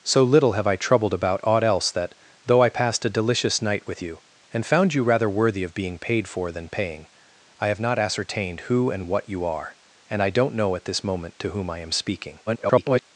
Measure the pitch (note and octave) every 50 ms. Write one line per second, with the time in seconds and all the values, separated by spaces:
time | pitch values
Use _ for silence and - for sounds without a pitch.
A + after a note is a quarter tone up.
0 | _ - - C3+ C3 B2 C3+ D#3 D3 A#2+ F#2+ G#2 G2 G#2 G2 F#2+ - - B2+ A#2
1 | G#2+ G2+ F#2 F2+ G2 F#2 F#2+ - - A2 A2 A2+ A2+ A2+ G2+ F2+ - - - F2+
2 | F2 - - _ - - - _ _ - B2 B2 B2 A#2 - - B2 A#2+ A2+ -
3 | - A2+ F#2+ A2 A2 A#2 B2 - - A2 - - A2+ G#2 G#2 G2 - - F#2 -
4 | F2+ E2+ E2 - _ _ _ _ _ _ - A#2 A2 - D3+ E3+ G3 F#3 C#3+ C#3
5 | A#2+ A#2+ A#2 A2 A2+ G#2 G2 G#2 A2+ A2+ G2+ G2 F#2 F2 - - F#2+ F2+ F2+ E2
6 | - - A#2 A2 G#2 - - F#2 F2+ E2+ E2 E2+ E2+ E2 - A2 G2+ F2 D#2 D#2
7 | D#2 - _ _ _ _ _ _ _ _ _ _ G#2+ G#2 G#2 F#2+ A2 A#2+ B2 A2
8 | G#2+ G2 - - G2+ - - A2 G2+ F2+ F2 E2 - - A#2+ B2 B2+ B2+ - G2
9 | F2+ E2+ F#2 G#2 - - G2 F2+ F2 E2+ D#2+ D#2 D#2 - - _ _ _ _ _
10 | _ _ A2 G#2 G2 G2 F#2 B2 B2+ C#3+ - A2 G#2+ F#2+ F#2 F2 - - F#2+ -
11 | - G2+ F#2 F2+ E2+ E2 _ _ - F#2 E2 G#2 F#2 F2 E2 E2+ E2+ D#2+ - -
12 | - A2 G2 - - D2+ D2+ - _ - A2+ - - - - A#2 - C#3+ C3 B2
13 | _ _ _